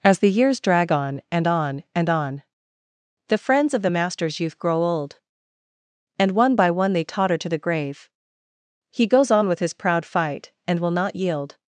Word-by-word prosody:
As 195 -2 +7
the 200 +3 +4
years 255 +4 +3
drag 175 -3 +2
on, 140 -2 -1
and 170 0 0
on, 155 -4 -1
and 170 -1 0
on, 145 -4 -2 0.9
the 215 - +2
friends 270 +5 +2
of 235 - -2
the 185 - +1
Master's 170 -2 -2
youth 165 -2 -5
grow 165 -1 -1
old; 165 -4 -3 1.0
and 195 0 +3
one 240 +6 +4
by 185 -6 +4
one 190 +3 0
they 170 -2 +1
totter 190 +1 -1
to 175 - -7
the 165 -2 -2
grave: 150 -4 -5 0.8
he 235 -3 +1
goes 260 +4 +5
on 210 -3 +4
with 175 -1 -1
his 170 -2 -2
proud 170 -4 -1
fight, 160 -6 -4 0.2
and 175 -1 +1
will 175 0 -1
not 180 +3 -2
yield. 155 -6 -4
175 Hz, 190 wpm, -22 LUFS, 165-195 Hz, 1.0 s, As